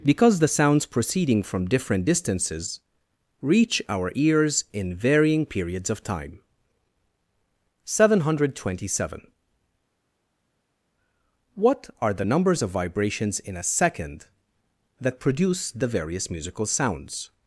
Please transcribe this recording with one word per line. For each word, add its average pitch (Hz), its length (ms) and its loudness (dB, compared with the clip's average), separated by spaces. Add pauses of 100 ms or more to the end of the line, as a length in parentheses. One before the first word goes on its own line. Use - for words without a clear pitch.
Because 185 360 4
the 156 80 6
sounds 147 400 2
proceeding 123 560 0
from 92 240 -4
different 98 400 0
distances, 95 760 -2 (600)
reach 214 480 2
our 92 260 -2
ears 151 560 2
in 92 240 -6
varying 151 500 2
periods 90 440 -6
of 110 140 -4
time. 80 360 -8 (1400)
Seven 214 380 4
hundred 147 340 0
twenty 92 360 -6
seven. - 360 -6 (2250)
What 233 380 0 (100)
are 107 120 2
the 98 120 -4
numbers 165 400 2
of 98 80 -4
vibrations 98 720 -2
in 95 160 -12
a 85 80 -10
second 80 600 -2 (760)
that 127 180 -2
produce 180 540 -2
the 120 160 -4
various 87 420 -4
musical 87 360 -6
sounds? - 680 -4 (140)